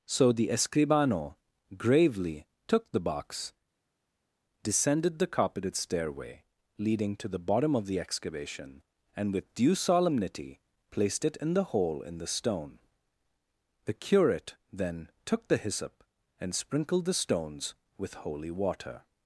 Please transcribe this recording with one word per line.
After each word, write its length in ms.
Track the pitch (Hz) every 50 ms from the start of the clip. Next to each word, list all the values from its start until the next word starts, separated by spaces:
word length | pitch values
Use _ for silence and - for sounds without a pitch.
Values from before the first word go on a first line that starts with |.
| _
So 260 | - - - 135 123
the 180 | 120 113 113 -
escribano 840 | 120 117 - - - 151 147 143 151 151 147 135 104 82 73 71 - _ _ _ _ _ _ _ 98
gravely 720 | 95 - 113 131 156 170 160 113 98 90 85 76 76 - _ _ _ _
took 240 | - - 226 - _
the 80 | - 107
box, 540 | 85 85 78 73 - _ - - - - _ _ _ _ _ _ _ _ _ _ _ _ _ _ _ _ _ _ _ _ _ _
descended 560 | _ 107 101 - - 143 143 160 160 175 160 156
the 80 | 185
carpeted 480 | 175 - - 107 92 _ 98 92 95 90
stairway 680 | - - _ 92 85 82 78 69 69 64 60 - - _ _ _ _ _ _ _ -
leading 360 | 104 107 110 104 107 101 104
to 100 | - -
the 140 | 104 90 90
bottom 340 | 87 92 101 120 147 156 143
of 120 | 117 101
the 120 | 95 95 87
excavation 840 | 78 - - - - 90 78 73 73 - - - 69 67 69 69 _ _ _ _ _ _ _
and 180 | 101 104 104
with 200 | 95 92 - _ _
due 200 | - 117 151 190
solemnity 840 | - - - 175 175 180 175 151 120 95 87 - - 69 67 67 _ _ _ _ _ _ _
placed 340 | - 101 101 101 - - -
it 120 | 156 - -
in 120 | - 160
the 220 | 175 196 190 - -
hole 280 | 107 90 82 78 69
in 180 | - - 85 82
the 80 | 82
stone. 520 | - - - - 117 104 85 73 71 - _ _ _ _ _ _ _ _ _ _ _ _ _ _ _ _ _ _ _ _ _ _
The 100 | - -
curate 600 | _ - - 196 196 180 131 92 76 _ - - _ _ _
then 380 | - 92 95 87 85 82 80 - _ _ _
took 220 | - 226 226 _
the 100 | _ 165
hyssop 460 | 110 - 107 - - - 65 _ _ _ _ _ _ _ _ _ _
and 160 | 90 92 87
sprinkled 500 | - - _ - 147 160 - 185 185 170
the 100 | 180 185
stones 580 | - - - 107 87 80 76 76 71 - - - _ _ _ _
with 160 | - 98 87 -
holy 360 | - - 87 76 73 78 82
water. 560 | 85 92 98 92 80 _ - 65 60 57 _ _ _ _ _